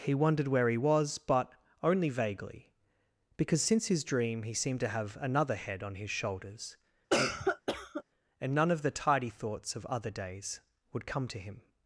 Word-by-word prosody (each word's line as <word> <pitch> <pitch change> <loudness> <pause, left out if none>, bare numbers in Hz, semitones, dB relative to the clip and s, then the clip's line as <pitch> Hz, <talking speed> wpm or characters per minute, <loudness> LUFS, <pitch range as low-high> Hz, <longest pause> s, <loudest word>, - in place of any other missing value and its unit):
He 140 - +2
wondered 155 0 +3
where 130 -3 +4
he 115 0 +2
was, 150 +2 +3
but 125 -1 +1 0.3
only 170 0 +4
vaguely, 110 -7 -5 0.6
because 160 0 +3
since 225 0 +4
his 185 -9 +2
dream 115 -5 0
he 115 +1 -7
seemed 130 +4 0
to 125 - +1
have 110 -2 -4
another 140 +2 +2
head 95 -1 -7
on 100 -1 -8
his 105 +2 -9
shoulders, 100 +2 -5 1.7
and 130 +1 -1
none 155 +3 +5
of 170 -3 +2
the 145 -3 +1
tidy 135 -5 +2
thoughts 105 -1 -6
of 115 -6 -10
other 120 -1 -4
days 95 -1 -7 0.3
would - - -6
come 130 -4 -3
to - - -8
him. 105 +5 -13
125 Hz, 170 wpm, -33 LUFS, 105-150 Hz, 1.7 s, none